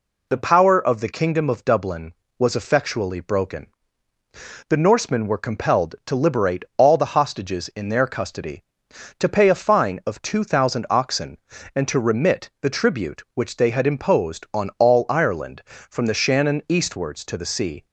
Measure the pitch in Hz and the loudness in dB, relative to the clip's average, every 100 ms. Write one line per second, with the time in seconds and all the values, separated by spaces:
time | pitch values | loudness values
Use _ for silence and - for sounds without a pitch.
0 | _ _ _ 131 - 175 190 185 123 113 | _ _ _ -6 4 6 6 4 2 -2
1 | 110 - 160 160 151 117 - 110 95 82 | -4 -2 0 0 -2 -2 0 0 0 -8
2 | 80 _ _ _ 123 117 - 143 - 120 | -12 _ _ _ 0 0 0 0 0 -6
3 | 95 92 - 101 95 78 - _ _ _ | -4 -6 -2 -2 -2 -8 -14 _ _ _
4 | _ _ _ - - - _ 151 175 226 | _ _ _ -20 -20 -20 _ 2 4 4
5 | - 120 107 104 - 107 - 117 82 - | 2 -2 0 -4 -4 -4 0 0 0 -8
6 | - 127 160 123 95 90 - - 135 160 | -6 0 0 2 -2 -2 -6 4 6 6
7 | 135 151 139 - 101 90 - - 101 113 | 2 0 0 -4 -8 -8 -8 -10 -4 -2
8 | 131 - 95 - 82 71 _ _ _ - | -2 -4 -8 -8 -10 -12 _ _ _ -20
9 | - _ 175 202 202 175 - 208 110 92 | -20 _ -2 4 4 4 2 2 0 -4
10 | - 107 - 214 208 147 131 120 107 113 | -8 -8 -4 -4 0 0 0 -2 0 -2
11 | 131 - 71 - _ - - 139 139 139 | 0 -8 -8 -16 _ -20 -8 -4 -2 0
12 | 117 110 175 - - _ 143 - 226 127 | 0 2 0 0 -6 _ -6 0 0 0
13 | 80 - - - 110 - 120 123 131 143 | -8 -10 -10 -6 -6 0 0 2 -2 -2
14 | - 160 82 82 - 107 98 _ 120 123 | 0 2 0 -8 -8 -6 -6 _ 4 4
15 | - 143 143 85 65 65 _ - - - | 2 0 0 -2 -8 -14 _ -20 -10 -4
16 | 117 107 - 135 147 147 - 175 - - | -2 0 0 2 2 -2 -2 -2 -2 -6
17 | 80 73 - 92 85 - 95 73 _ | -8 -10 -10 -8 -6 -4 -6 -6 _